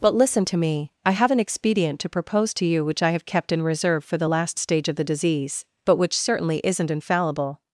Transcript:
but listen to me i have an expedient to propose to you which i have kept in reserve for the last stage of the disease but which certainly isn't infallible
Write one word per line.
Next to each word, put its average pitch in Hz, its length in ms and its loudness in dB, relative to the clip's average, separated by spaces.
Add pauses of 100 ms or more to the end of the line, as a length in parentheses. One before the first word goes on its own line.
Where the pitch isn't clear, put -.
but 214 140 4
listen 233 300 4
to 180 120 -2
me 156 340 0 (140)
i 190 60 4
have 220 180 2
an 269 100 4
expedient 196 600 0
to 175 100 -6
propose 208 460 -2
to 180 100 -2
you 165 180 2
which 156 200 -2
i 165 80 4
have 170 140 -2
kept - 260 -2
in 165 100 0
reserve 160 420 0
for - 140 -4
the 160 100 0
last 160 320 -2
stage 156 300 -2
of 156 80 -4
the 156 80 -2
disease 151 640 -2 (200)
but 175 120 4
which 175 200 0
certainly 165 460 -2
isn't 175 260 -2
infallible 151 720 -2 (180)